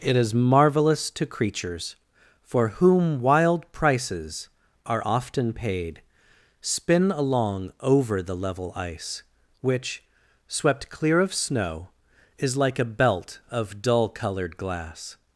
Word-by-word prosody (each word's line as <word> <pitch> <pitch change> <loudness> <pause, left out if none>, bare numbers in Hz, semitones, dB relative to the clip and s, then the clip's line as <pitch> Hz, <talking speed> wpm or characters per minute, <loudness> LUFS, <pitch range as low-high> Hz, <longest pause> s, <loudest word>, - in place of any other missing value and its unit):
It 130 -2 +1
is 120 -3 +3
marvelous 150 +5 +5
to 160 - -4
creatures, 90 - -5 0.5
for 120 -3 0
whom 175 - +4
wild 165 +5 +4
prices 120 - -1 0.3
are - - -2
often 125 -1 -1
paid, 90 -8 -6 0.6
spin 180 +3 +2
along 115 - -1
over 130 -7 +3
the 90 0 -7
level 90 -1 -6
ice, 85 -3 -7 0.4
which, 130 0 -2 0.5
swept - - 0
clear 160 +2 +2
of 185 0 +1
snow, 95 - -2 0.5
is 135 -2 -1
like 135 -2 +1
a 130 - +1
belt 110 -2 0
of 105 -4 -6
dull 120 -1 +3
colored 95 -4 -6
glass. 80 -8 -8
120 Hz, 120 wpm, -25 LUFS, 95-145 Hz, 0.6 s, marvelous